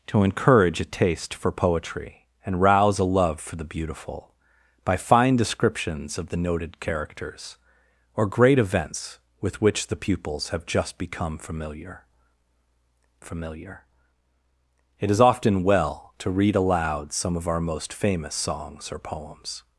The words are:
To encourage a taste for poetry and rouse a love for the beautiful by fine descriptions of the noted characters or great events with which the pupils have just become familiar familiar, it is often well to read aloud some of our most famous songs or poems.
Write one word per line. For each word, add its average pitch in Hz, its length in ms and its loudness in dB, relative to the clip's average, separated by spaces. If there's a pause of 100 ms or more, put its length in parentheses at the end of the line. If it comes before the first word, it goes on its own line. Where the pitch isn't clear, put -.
To 107 160 4
encourage 98 580 4
a - 40 -2
taste - 480 -2
for - 200 -4
poetry - 720 -2 (200)
and 92 160 -2
rouse 98 380 6
a 95 60 4
love 92 340 2
for - 160 -12
the 82 80 -8
beautiful - 720 -10 (500)
by 92 140 2
fine 123 400 6
descriptions 80 800 -2
of 85 120 -8
the 87 80 -4
noted 85 440 -4
characters - 760 -8 (640)
or 107 80 2
great 123 340 6
events 92 600 -4 (200)
with - 220 -4
which 104 260 2
the - 80 -4
pupils 80 540 -4
have 82 160 -8
just - 320 -2
become 80 400 -6
familiar 80 680 -12 (1160)
familiar, 82 640 -12 (1160)
it 101 120 0
is 104 100 4
often 113 420 4
well 87 560 0
to 101 120 -4
read 98 240 2
aloud 82 580 0
some 87 240 -2
of 85 100 -4
our 82 140 -2
most 82 320 -6
famous 85 400 -2
songs 73 580 -8
or - 60 -8
poems. - 680 -12 (140)